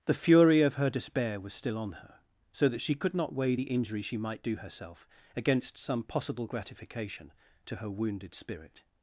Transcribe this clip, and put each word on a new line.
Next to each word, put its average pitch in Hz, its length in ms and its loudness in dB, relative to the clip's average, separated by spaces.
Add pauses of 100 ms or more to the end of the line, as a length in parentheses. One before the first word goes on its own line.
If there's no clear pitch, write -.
The 156 80 2
fury 165 480 8
of 143 140 4
her 139 140 2
despair 117 500 -4
was 98 140 -10
still 113 240 -4
on 110 160 -4
her, - 220 -18 (360)
so - 160 2
that 117 140 0
she 147 140 0
could 175 180 -2
not 175 200 -2
weigh 131 220 2
the 127 100 0
injury 117 380 -2
she 113 160 -6
might 110 260 -6
do 110 140 -2
herself - 500 -14 (280)
against 127 420 0
some 120 260 -4
possible 120 440 -4
gratification 104 880 -10 (320)
to - 120 -10
her 104 140 -8
wounded 101 420 -4
spirit. - 500 -12 (200)